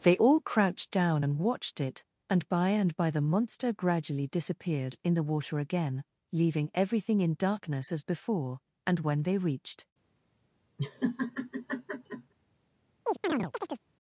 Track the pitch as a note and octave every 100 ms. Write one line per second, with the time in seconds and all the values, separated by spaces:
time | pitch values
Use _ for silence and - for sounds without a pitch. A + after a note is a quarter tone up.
0 | F3 F3+ A#3 D#4 - A3+ F#3+ - - F#3+
1 | F3 D#3 C#3+ C#3+ G3 - - - C3+ -
2 | _ _ - F#3 - F3 F#3 G#3 F#3 D#3+
3 | E3 D3+ D3 F#3 A#3 - B3 G#3 F3+ E3+
4 | D#3 C#3 C#3 F3 - F3 F3+ D3 C3 -
5 | F3 E3+ D3+ D3+ - D3+ C#3+ F3+ D3+ C3
6 | - _ _ D#3+ E3 D3+ D3+ - F#3+ A3+
7 | - G#3 E3+ D#3 F#3+ G#3 - C#3 - D#3+
8 | - F3 - G3 C3 B2+ _ _ - F3
9 | D3+ D3 D#3 G3 F3+ C3+ - - - _
10 | _ _ _ _ _ _ _ - C#3 -
11 | B3 - C4 - B3 B3+ - B3+ - B3+
12 | - A#3 - _ _ _ _ _ _ _
13 | - - G4 D4 D3+ - F#4+ C4+ _ _